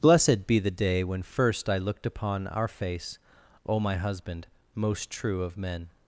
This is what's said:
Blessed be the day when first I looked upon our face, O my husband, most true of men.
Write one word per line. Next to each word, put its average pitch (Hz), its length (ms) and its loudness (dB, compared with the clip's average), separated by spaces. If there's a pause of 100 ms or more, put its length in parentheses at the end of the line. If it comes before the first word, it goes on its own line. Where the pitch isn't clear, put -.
Blessed 147 460 6
be 117 100 4
the 98 140 2
day 92 320 0
when 92 180 -4
first 117 480 0
I 98 80 2
looked 101 300 -4
upon 101 400 -4
our 110 200 -2
face, - 520 -8 (480)
O 110 140 0
my 98 160 0
husband, 90 500 -6 (300)
most 107 340 -2
true 95 320 -4
of 87 140 -6
men. 87 320 -6 (180)